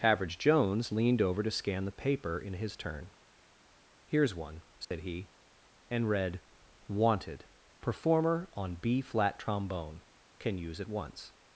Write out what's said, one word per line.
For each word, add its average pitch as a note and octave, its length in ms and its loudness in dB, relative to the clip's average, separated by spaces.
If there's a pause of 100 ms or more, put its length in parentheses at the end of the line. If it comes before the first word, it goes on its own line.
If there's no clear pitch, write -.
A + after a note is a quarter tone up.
Average G2 360 2
Jones A#2+ 520 4
leaned A#2 300 4
over F#2+ 220 2
to A2 80 0
scan F#2+ 340 -2
the G2 60 -2
paper C3 480 -2
in G2 140 -6
his F#2+ 220 -6
turn. D2 360 -8 (920)
"Here's D3 300 2
one," D#2+ 300 -10 (160)
said E2 220 -8
he, F2 280 -6 (640)
and A#2 180 0
read: F#2 320 0 (460)
WANTED, G2+ 580 0 (340)
Performer E3 720 0
on F#2 240 -4
B A#2+ 240 0
flat G#2 360 0
trombone. F2+ 640 -4 (380)
Can G#2 180 -2
use E2+ 240 -6
at F#2+ 60 -6
once. - 460 -8 (220)